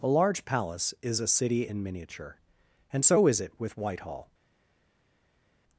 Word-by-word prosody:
A - - -2
large 175 +8 +2
palace 100 -10 -3
is 115 -2 -2
a 115 - -5
city 120 -2 +2
in 105 -1 -8
miniature; 90 -4 -12 0.5
and 135 0 -1
so 180 +7 +8
is 120 -7 +3
it - - -11
with 110 -1 -9
Whitehall. 105 -4 -9
115 Hz, 145 wpm, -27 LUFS, 105-135 Hz, 0.5 s, so